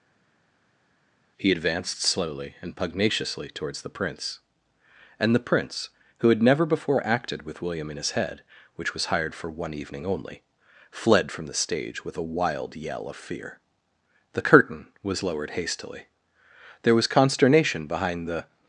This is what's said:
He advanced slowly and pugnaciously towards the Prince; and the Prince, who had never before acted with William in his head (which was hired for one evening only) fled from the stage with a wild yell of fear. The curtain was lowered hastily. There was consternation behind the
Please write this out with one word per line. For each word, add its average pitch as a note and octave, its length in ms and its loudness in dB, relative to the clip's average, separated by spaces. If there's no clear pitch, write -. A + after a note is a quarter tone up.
He F#2+ 140 2
advanced E2+ 540 -2
slowly C#2+ 580 -4
and F2 140 -10
pugnaciously F2 760 -2
towards C#2+ 280 -8
the - 80 -12
Prince; - 480 -6
and A2+ 160 2
the A#2+ 60 4
Prince, - 500 -2
who A#2 120 4
had A2 140 4
never C#3+ 200 6
before D3 420 0
acted A2 360 -2
with D2+ 200 -12
William E2 280 -4
in D2 80 -10
his D2 140 -6
head F#2 320 -4
(which - 180 -6
was - 120 -6
hired D#2+ 280 -2
for - 160 -8
one D#2+ 240 -8
evening C#2+ 320 -10
only) - 380 -6
fled F#2 400 4
from - 160 -10
the C#2 80 -12
stage B1 500 -4
with E2+ 140 -8
a E2 140 -6
wild D#2+ 440 -2
yell C#2 320 -8
of C#2 80 -12
fear. - 440 -12
The - 80 -2
curtain D#2+ 480 6
was G2 180 -2
lowered D#2+ 300 -4
hastily. - 560 -8
There A#2 140 6
was A#2 100 4
consternation C3+ 800 4
behind E2+ 420 -2
the D#2+ 180 -4